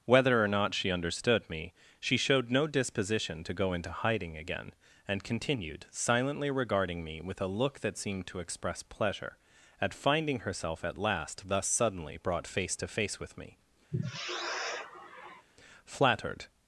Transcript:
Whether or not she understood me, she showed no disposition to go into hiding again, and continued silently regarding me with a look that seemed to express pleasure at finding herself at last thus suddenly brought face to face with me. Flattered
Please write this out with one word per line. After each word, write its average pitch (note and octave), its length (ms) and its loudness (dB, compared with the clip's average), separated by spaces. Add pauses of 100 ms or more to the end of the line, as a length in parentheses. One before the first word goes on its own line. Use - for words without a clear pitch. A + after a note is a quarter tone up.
Whether B2 380 8
or G#2 40 6
not G2+ 260 4
she - 160 0
understood F2+ 600 2
me, D#2 240 -6 (260)
she - 180 0
showed C3 320 4
no C3 160 4
disposition A2 800 0
to F#2 100 -6
go F#2+ 200 2
into E2+ 180 -4
hiding F2+ 440 -2
again, D#2 380 -8 (340)
and G2 160 -2
continued A2 680 -4
silently C#3+ 580 2
regarding G2 540 0
me D#2+ 180 -8
with F2 180 -6
a G2 80 0
look A2 340 -2
that G#2+ 160 -2
seemed G2 300 -4
to - 120 -8
express - 440 -6
pleasure - 540 -4 (420)
at G2 160 0
finding D3 440 2
herself F2 440 -4
at D2+ 140 -4
last F#2+ 500 -2
thus F#2+ 200 0
suddenly F2 540 0
brought E2+ 260 -2
face - 320 -2
to F2+ 100 -4
face - 320 -2
with - 180 -12
me. - 200 -16 (2250)
Flattered - 600 2 (200)